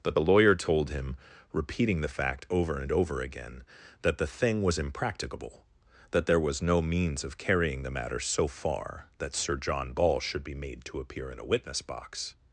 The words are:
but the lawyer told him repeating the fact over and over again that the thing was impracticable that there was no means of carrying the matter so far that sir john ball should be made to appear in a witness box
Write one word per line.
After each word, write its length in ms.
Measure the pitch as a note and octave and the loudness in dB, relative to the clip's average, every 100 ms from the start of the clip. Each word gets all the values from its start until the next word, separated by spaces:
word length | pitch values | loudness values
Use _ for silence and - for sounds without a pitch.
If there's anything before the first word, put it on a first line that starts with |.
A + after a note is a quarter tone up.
but 120 | F2 | 2
the 80 | E2 | 2
lawyer 340 | D#2+ G2+ G#2+ | 6 8 8
told 360 | F#2 - D#2+ D2 | 6 4 2 2
him 260 | D2 C2+ C2 - - _ | -4 -6 -8 -12 -20 _
repeating 480 | D#2+ D2+ - A2+ E2+ | -6 -4 0 2 2
the 80 | D2+ | -2
fact 380 | - C2+ C2 - | -2 -4 -4 0
over 280 | F2+ E2 C#2+ | 0 2 -2
and 120 | C#2 | 0
over 300 | D#2+ E2+ C#2 | 2 2 -2
again 440 | C2+ C2+ A#1+ A#1+ - - - - | -6 -8 -12 -14 -18 -20 -20 0
that 160 | F2 D#2 | 0 0
the 80 | - | -4
thing 360 | - A#2+ G#2+ | 2 2 4
was 160 | F#2+ D#2+ | 2 2
impracticable 840 | C#2+ - B2 - C2 - A#1+ - _ _ _ - - | -2 -2 -4 -4 -8 -8 -10 -14 _ _ _ -20 0
that 160 | F2+ E2 | 0 4
there 140 | E2+ | 4
was 200 | D2+ C#2 | 4 0
no 180 | E2 F2 | 4 4
means 440 | E2 E2+ F2 C#2+ | 4 2 2 -2
of 120 | C#2 - | -8 -6
carrying 460 | - F#2 D#2+ C2+ | 0 2 2 -2
the 80 | C2 | -4
matter 280 | C2 A#1+ B1 | -4 -4 -4
so 280 | - - D#2 | -2 0 0
far 640 | - E2 G1+ - - - _ | -2 -4 -4 -6 -12 -16 _
that 160 | C#2+ | -6
sir 220 | - - C#2+ | -4 -2 -2
john 360 | E2 C#2+ C2 | -2 -4 -4
ball 280 | B1+ E2+ C2 | 2 2 2
should 220 | - D2+ | -2 -6
be 120 | D2 | -6
made 300 | C#2 C#2 A#1+ - | -8 -8 -10 -10
to 120 | C2+ | -10
appear 320 | - - C2 | -8 -10 -10
in 80 | A1+ | -10
a 60 | |
witness 360 | A#1+ A#2+ - C2+ | -2 -2 -2 -10
box 520 | - B1 - - - - _ | -8 -12 -10 -12 -12 -14 _